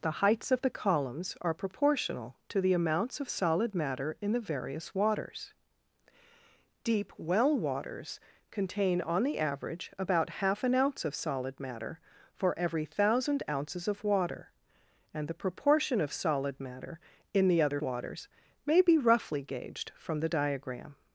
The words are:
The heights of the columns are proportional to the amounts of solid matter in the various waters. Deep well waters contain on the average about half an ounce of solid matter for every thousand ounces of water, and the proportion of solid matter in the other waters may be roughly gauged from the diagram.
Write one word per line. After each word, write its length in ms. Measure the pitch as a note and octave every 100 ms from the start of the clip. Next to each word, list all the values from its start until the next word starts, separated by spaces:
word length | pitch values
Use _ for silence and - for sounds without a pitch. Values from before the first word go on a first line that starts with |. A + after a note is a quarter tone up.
The 200 | D#3+ D#3
heights 280 | G3+ A3+ -
of 120 | B3+
the 100 | C4
columns 680 | - G#3 D#3+ C3 B2+ F#3 -
are 120 | F3
proportional 800 | E3 F#3+ - C#4+ C#4+ - B2+ A#2 - _
to 100 | G3+
the 140 | F#3
amounts 460 | F3 E3 D#3+ A3+ -
of 100 | C#4
solid 460 | - E3+ D#3+ A3+
matter 420 | F3+ D3 B2+ C#3+ -
in 120 | G#3
the 80 | A#3
various 560 | G3+ C#3 C3+ D3 -
waters. 580 | F#3+ G#3+ G3+ - - - _ _ _ _ _ _ _ - - _ _ _ _
Deep 300 | - A3 G3 -
well 360 | D#3+ F#3+ C4+
waters 640 | C#4+ D3+ C3 - - - - - _ _
contain 500 | - F#3+ G3+ F#3+ F3+
on 220 | - E3+
the 160 | C4 D4+
average 540 | D3+ C#3 - F3 - -
about 420 | F#3 F3 - -
half 220 | G3 G3+
an 100 | B3
ounce 320 | B3+ C4+ -
of 80 | D3+
solid 460 | - E3 C3+ C3 C3+
matter 400 | C3+ A#2 A#2 D#3+ _ - -
for 240 | _ F#3 -
every 260 | F3 D#3+
thousand 600 | D#3 - G#3 A#3+ - C#4+ -
ounces 400 | C#3+ D3 F3+ F#3+
of 160 | G3+
water, 480 | G#3 G3+ F3 - - _ _ _ _ _ _
and 140 | D#3 D3+
the 80 |
proportion 680 | E3 F#3+ - C#4+ D4+ - A#3
of 100 | D3
solid 480 | - E3+ C#3+ C#3 C#3
matter 400 | C3 B2+ C#3+ D#3+ - _ _
in 120 | G3 F#3+
the 140 | E3+
other 180 | D3 C#3+
waters 500 | C3+ B2 - D#3+ - _ _ _
may 160 | - E4
be 160 | F4+ D#4+
roughly 460 | A#3 A#3 - D3
gauged 480 | C#3 C3+ - - -
from 260 | - - D#3
the 80 | D#3+
diagram. 680 | D#3+ C#3+ C#3 C3 B2 C#3+ C#3 _